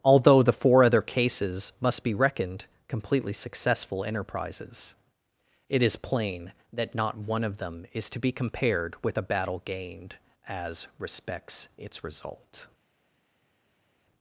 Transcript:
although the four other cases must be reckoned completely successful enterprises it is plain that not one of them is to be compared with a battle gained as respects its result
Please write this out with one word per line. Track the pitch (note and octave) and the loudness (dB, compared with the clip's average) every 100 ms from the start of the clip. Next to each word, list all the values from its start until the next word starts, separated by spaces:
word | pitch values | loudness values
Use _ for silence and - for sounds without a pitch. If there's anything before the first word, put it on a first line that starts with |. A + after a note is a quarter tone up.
although | C3+ C#3 C#3 C3+ | 8 8 10 8
the | B2 | 8
four | - C3 B2+ | 4 6 8
other | B2 A2+ | 8 6
cases | - - A#2+ - G2+ F#2 - _ | 2 0 2 0 -2 -4 -6 _
must | B2 - | -2 0
be | A#2 | -2
reckoned | G#2 C3+ - F2+ F#2+ - _ - | 0 0 0 -6 -6 -14 _ -8
completely | A2 - C#3 - | -8 -2 -2 -2
successful | G2+ - - B2+ A#2+ - F#2+ | -6 -4 -2 0 0 -2 -6
enterprises | A2 A2 G2 F#2 F2 - A#2 A#2 - - _ _ _ _ _ _ _ | -4 -6 -6 -6 -8 -10 -12 -10 -10 -12 _ _ _ _ _ _ _
it | C3+ | 2
is | A#2 | 2
plain | - - B2+ G#2+ F2 F2 - _ | 0 -2 -2 -2 -6 -12 -18 _
that | A#2 A2+ | -8 -6
not | A2+ A2 - | -2 -4 -4
one | G#2 A2 | -4 -2
of | A2+ G2+ | -2 -4
them | F2+ E2 F2+ | -10 -10 -10
is | A2+ - | -6 -6
to | A#2+ | -2
be | B2+ | -4
compared | - A#2+ - B2+ F#2 E2+ - | -2 -6 -2 0 0 -4 -6
with | A2+ A2+ | -4 -4
a | |
battle | G2 G2 F#2 F#2 | -4 -4 -4 -6
gained | - F#2+ F2+ F2 F#2+ - _ _ - | -8 -10 -10 -14 -16 -20 _ _ -12
as | F#2+ E2+ E2 - _ | -8 -6 -6 -8 _
respects | F#2 - - F2 - - - - | -6 -6 -6 -10 -4 -4 -6 -14
its | - - | -12 -10
result | D#2+ - - - _ - - _ _ _ _ _ _ _ _ _ _ _ _ _ _ _ | -10 -10 -10 -14 _ -18 -18 _ _ _ _ _ _ _ _ _ _ _ _ _ _ _